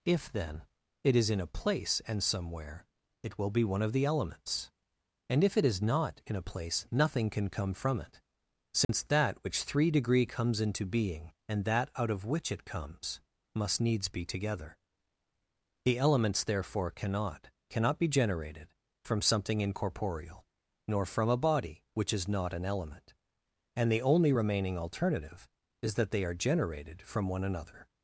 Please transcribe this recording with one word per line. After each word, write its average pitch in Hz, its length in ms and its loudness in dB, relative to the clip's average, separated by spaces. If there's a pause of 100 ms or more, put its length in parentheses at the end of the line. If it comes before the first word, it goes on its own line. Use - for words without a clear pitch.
If, 170 260 2
then, 78 320 -6 (400)
it 135 120 6
is 110 140 6
in 104 100 2
a 87 80 -2
place - 600 -2
and 107 160 -2
somewhere,' 82 640 -4 (380)
it 110 140 -8
will 101 140 0
be 117 120 2
one 101 200 2
of 110 100 0
the 135 100 2
elements; 139 680 -4 (580)
and 135 140 6
if 196 120 2
it 208 80 4
is 107 160 2
not 127 460 0
in 110 100 -4
a 95 60 -2
place, - 480 -6
nothing 123 400 2
can 101 220 0
come 98 200 0
from 123 300 -2
it, - 180 -16 (540)
since - 300 0
that 143 400 2
which - 180 -4
three 156 300 2
degree 127 340 4
comes 117 340 0
into 107 280 0
being 90 440 -2 (160)
and 104 160 -2
that 113 340 0
out 117 120 -2
of 98 160 -2
which 147 260 -2
it - 140 -6
comes - 560 -10 (320)
must 104 260 -2
needs 113 300 2
be 87 160 -6
together. 95 540 -6 (1040)
The 120 140 4
elements 127 440 4
therefore 95 460 -2
cannot 101 640 -4 (180)
cannot 117 300 0
be 170 80 2
generated 80 640 0 (340)
from 104 180 0
something 107 400 2
incorporeal 92 840 -4 (400)
nor 101 180 2
from 113 240 0
a 123 80 4
body 131 460 0 (100)
which 107 200 0
is 92 140 -2
not 92 280 0
an 87 100 -4
element, 92 480 -4 (640)
and 117 160 2
the 113 100 2
only 147 320 4
remaining 101 460 2
alternative 87 720 -4 (320)
is 110 140 -4
that 110 160 0
they 101 120 0
are 87 220 -2
generated 85 560 -2
from 101 260 -4
one 92 160 -2
another. 92 460 -6 (140)